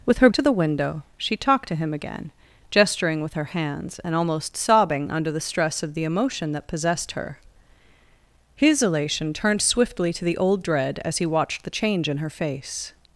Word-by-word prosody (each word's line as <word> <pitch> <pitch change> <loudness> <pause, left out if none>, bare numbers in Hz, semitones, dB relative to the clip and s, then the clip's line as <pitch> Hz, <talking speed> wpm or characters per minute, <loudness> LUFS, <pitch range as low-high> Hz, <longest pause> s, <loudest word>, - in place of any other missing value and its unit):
With 245 0 +3
her 255 -1 +10
to 310 - +1
the 295 -2 +5
window 155 - -1 0.2
she 220 - -1
talked 265 +2 +2
to 170 - -2
him 160 -1 -3
again, 150 +1 -9 0.4
gesturing 180 -6 +3
with 155 +2 -7
her 150 -3 -4
hands, 160 0 -6
and 170 -2 -4
almost 160 -2 -2
sobbing 180 -11 +4
under 160 0 -2
the 160 - -4
stress 160 -1 -1
of 155 -3 -6
the 165 -1 -3
emotion 170 - -2
that 145 -1 -7
possessed 170 0 -2
her. - - -9 1.2
His 295 -1 +5
elation 155 -5 0
turned 210 +3 +1
swiftly 215 -8 +3
to 175 - -8
the 170 0 0
old 185 +1 +2
dread 150 -7 -1
as 165 -1 -1
he 175 - -1
watched 160 -2 -1
the - - -8
change 190 -9 0
in 140 - -2
her 155 +1 -5
face. 140 -4 -6
165 Hz, 190 wpm, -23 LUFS, 155-200 Hz, 1.2 s, her